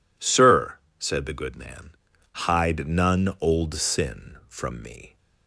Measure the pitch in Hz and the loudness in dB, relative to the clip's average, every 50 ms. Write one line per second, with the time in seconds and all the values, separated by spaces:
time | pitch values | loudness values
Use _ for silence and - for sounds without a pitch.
0 | _ _ _ _ - - - - 131 127 95 71 - - - _ _ _ _ _ | _ _ _ _ -4 0 4 8 8 8 8 6 2 -4 -14 _ _ _ _ _
1 | - - - 71 67 69 73 - 65 65 65 - - 64 62 - - - - _ | -6 -4 -4 -4 -4 -6 -8 -8 -8 -10 -10 -12 -16 -16 -16 -16 -20 -20 -20 _
2 | _ _ _ _ _ _ _ - - - 85 85 85 85 85 78 71 73 82 87 | _ _ _ _ _ _ _ -6 0 2 2 2 2 2 0 -2 -4 -2 0 2
3 | 90 92 92 92 95 95 - _ 78 80 80 82 82 78 76 76 - - - - | 2 4 4 2 0 0 -2 _ 0 2 2 2 0 -2 -4 -4 -4 -2 -2 -2
4 | 80 64 52 50 - - - - - _ - - - 62 60 57 55 58 57 - | -4 -4 -6 -12 -16 -20 -20 -20 -20 _ -12 -8 -8 -8 -8 -10 -14 -16 -16 -18
5 | - - _ _ _ _ _ _ _ | -20 -20 _ _ _ _ _ _ _